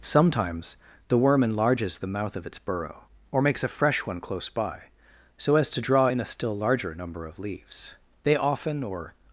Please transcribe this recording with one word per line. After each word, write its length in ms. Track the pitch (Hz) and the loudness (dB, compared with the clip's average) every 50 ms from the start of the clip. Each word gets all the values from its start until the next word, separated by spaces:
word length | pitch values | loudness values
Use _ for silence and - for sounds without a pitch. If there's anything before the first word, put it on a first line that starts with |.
| - | -2
Sometimes 720 | - - 147 165 175 - 117 95 87 82 85 87 - - _ _ - - _ _ _ | 4 4 6 6 6 4 2 -2 -2 -4 -8 -8 -10 -14 _ _ -20 -20 _ _ _
the 80 | 123 | 4
worm 260 | 120 127 139 143 139 123 | 4 6 6 6 4 4
enlarges 560 | 113 110 107 110 120 127 113 113 92 - - | 2 2 2 2 2 2 2 0 -4 -4 -6
the 80 | - | -6
mouth 280 | 95 98 101 107 104 - | -4 -4 -4 -4 -4 -6
of 120 | 95 87 | -8 -10
its 100 | - - | -10 -12
burrow, 480 | - _ - 90 87 80 76 - - - _ - _ _ _ | -10 _ -4 -4 -4 -4 -8 -10 -16 -20 _ -20 _ _ _
or 80 | - 131 | 0 2
makes 240 | 139 143 139 - - | 2 2 0 0 -4
a 40 | |
fresh 360 | 123 - - 147 147 139 - - | -6 0 2 2 2 2 0 -4
one 160 | 113 92 87 | -4 -6 -8
close 300 | - - 98 90 - - | -6 -6 -6 -6 -6 -6
by, 360 | _ 117 107 90 80 - - - _ _ _ - - - _ _ _ | _ -4 -4 -4 -6 -12 -18 -20 _ _ _ -20 -20 -20 _ _ _
so 200 | - - 143 147 | -6 0 2 4
as 120 | 156 147 - | 4 2 0
to 120 | - 139 | -2 -4
draw 260 | 117 - 135 135 131 | 0 4 4 4 4
in 160 | 127 127 123 | 4 2 0
a 100 | 110 - | -4 -6
still 260 | - - - 113 104 | -6 -4 -4 -4 -2
larger 380 | 101 107 113 131 120 104 87 80 | -2 2 2 2 0 0 -8 -8
number 320 | 85 90 85 82 85 82 | -8 -10 -10 -8 -10 -10
of 120 | 80 78 - | -10 -10 -8
leaves. 560 | 95 104 90 - - _ - - - - - _ _ _ _ _ | -8 -8 -8 -8 -12 _ -8 -8 -8 -8 -8 _ _ _ _ _
They 140 | _ 143 151 | _ 2 2
often 480 | 143 - 143 143 - - 160 147 147 131 | 4 2 0 0 0 -4 -4 -4 -4 -4
or 320 | 104 92 87 80 - - _ _ _ | -4 -6 -6 -8 -10 -14 _ _ _